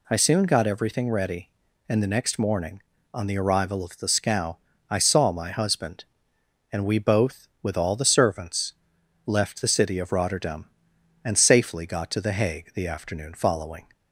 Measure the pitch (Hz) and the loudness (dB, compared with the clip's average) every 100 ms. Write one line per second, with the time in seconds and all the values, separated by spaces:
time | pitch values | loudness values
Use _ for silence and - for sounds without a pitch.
0 | _ 110 - 170 190 127 104 98 110 - | _ 0 4 4 4 2 2 -2 -4 -2
1 | 123 110 95 87 - _ _ _ - 110 | -2 -2 -2 -6 -10 _ _ _ -2 0
2 | 101 107 - - 107 104 80 98 _ _ | 2 0 -2 -2 0 0 -4 -12 _ _
3 | _ 127 101 98 98 95 95 98 90 - | _ -6 -4 0 2 2 2 -4 -6 -8
4 | 98 - - 104 82 82 _ _ _ 101 | -4 -2 0 0 -2 -8 _ _ _ 0
5 | - 156 123 87 85 - 107 - 80 - | 4 4 4 0 -6 -4 -2 -2 -6 -12
6 | - _ _ _ _ _ _ 101 101 107 | -20 _ _ _ _ _ _ -4 0 0
7 | 104 107 131 - _ _ 104 92 87 107 | 4 4 2 -2 _ _ -4 0 0 0
8 | 139 - 120 98 85 - - _ _ _ | 2 4 4 2 -8 -6 -6 _ _ _
9 | _ _ - 104 101 - 117 - 104 92 | _ _ -2 0 0 -2 -2 2 2 0
10 | 90 95 92 92 85 78 - _ _ _ | -2 0 0 -4 -6 -8 -14 _ _ _
11 | _ _ 120 104 - 123 - 85 85 87 | _ _ -2 2 6 6 4 -10 -8 -8
12 | 82 107 104 95 98 80 - - 87 78 | -6 -4 -4 -2 -4 -4 -10 -8 -6 -8
13 | - 80 76 85 101 80 78 80 _ _ | -10 -12 -12 -2 -2 -2 -8 -14 _ _
14 | _ | _